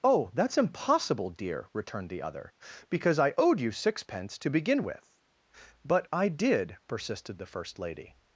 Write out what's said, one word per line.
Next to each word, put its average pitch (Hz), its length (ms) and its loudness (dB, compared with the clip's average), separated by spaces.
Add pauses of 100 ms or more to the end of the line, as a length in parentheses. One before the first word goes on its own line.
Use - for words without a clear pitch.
"Oh, 190 300 4
that's 185 240 2
impossible, 214 720 2
dear," 85 440 -6
returned 101 360 -6
the 85 140 -6
other, 73 300 -10 (360)
"because 170 300 2
I 143 180 4
owed 320 220 6
you 117 120 0
sixpence - 680 -4
to 151 100 -2
begin 160 340 2
with." - 360 -10 (640)
"But 170 260 2
I 185 160 2
did," 147 500 0 (100)
persisted 107 500 -8
the 92 80 -10
first - 320 -10
lady. 85 380 -8 (200)